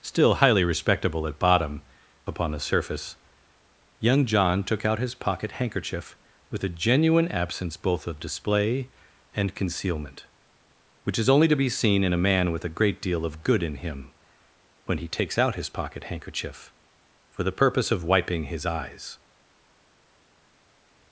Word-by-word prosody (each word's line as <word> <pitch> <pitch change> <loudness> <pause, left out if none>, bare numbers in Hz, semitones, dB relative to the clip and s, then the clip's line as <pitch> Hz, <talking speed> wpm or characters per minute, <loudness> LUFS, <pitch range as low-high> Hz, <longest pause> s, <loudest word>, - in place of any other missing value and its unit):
Still - - +4
highly 115 -9 +6
respectable 80 -1 0
at 75 -1 -8
bottom, 85 -5 +3 0.5
upon 85 -3 -3
the 75 - -6
surface, - - -2 0.8
Young 130 +4 +4
John 100 -3 +3
took 105 +2 -3
out 110 0 +1
his 125 0 -3
pocket 110 -3 -4
handkerchief 125 -4 -5 0.4
with - - -6
a 95 - 0
genuine 155 - +4
absence 90 - -4
both 90 -4 -2
of 80 -3 -7
display 105 - -1 0.4
and 100 -3 -2
concealment, 85 -6 -4 0.8
which - - -2
is 115 - +1
only 145 +4 +7
to 150 - +4
be 135 -2 +1
seen 100 -4 +3
in 90 - +2
a 90 - +1
man 90 -1 +3
with 85 +1 -5
a 80 - -7
great 105 0 +1
deal 85 -3 -2
of 80 0 -6
good - - +2
in 75 -4 -3
him, 70 -5 -9 0.7
when - - -2
he - - -8
takes - - -3
out - - +3
his - - -5
pocket - - -7
handkerchief - - -8 0.6
for - - -4
the 95 - -1
purpose 130 +3 +2
of 100 -8 0
wiping 90 -2 +2
his 75 +1 -6
eyes. 80 -5 -6
90 Hz, 155 wpm, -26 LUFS, 80-110 Hz, 0.8 s, only